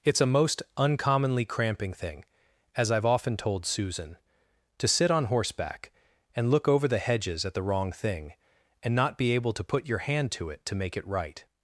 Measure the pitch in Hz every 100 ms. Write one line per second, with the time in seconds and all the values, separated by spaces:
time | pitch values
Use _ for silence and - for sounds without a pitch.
0 | - - 131 139 156 - - - 139 147
1 | 139 135 135 127 117 - 113 104 98 90
2 | 87 73 - _ _ _ _ - 113 110
3 | 117 123 - 110 110 98 87 - 98 87
4 | 80 85 _ _ _ _ _ _ - -
5 | 170 165 120 123 104 - 76 - - _
6 | _ _ _ - 120 147 - 143 143 117
7 | - 120 95 82 95 98 95 98 95 -
8 | 110 87 73 - _ _ _ _ 123 123
9 | 135 - 123 123 120 107 98 143 139 110
10 | - 147 135 - 82 73 - 98 92 101
11 | 95 98 78 - _ _